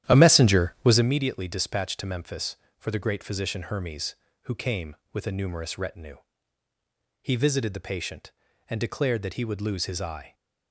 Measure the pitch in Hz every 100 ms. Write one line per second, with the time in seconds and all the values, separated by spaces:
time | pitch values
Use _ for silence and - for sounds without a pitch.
0 | - 131 165 - 113 95 85 _ 123 113
1 | 117 143 131 - 92 95 - 104 95 -
2 | 98 90 - 92 - - _ _ - 104
3 | 107 101 - 98 95 95 85 101 87 73
4 | - - _ _ - 117 131 104 78 -
5 | _ - - 95 95 85 82 - 92 -
6 | 78 69 _ _ _ _ _ _ _ _
7 | _ _ - 123 147 135 113 92 - 92
8 | - 76 - _ _ _ _ 113 110 -
9 | 135 117 98 - 117 101 104 95 - 90
10 | 87 78 - _ _ _ _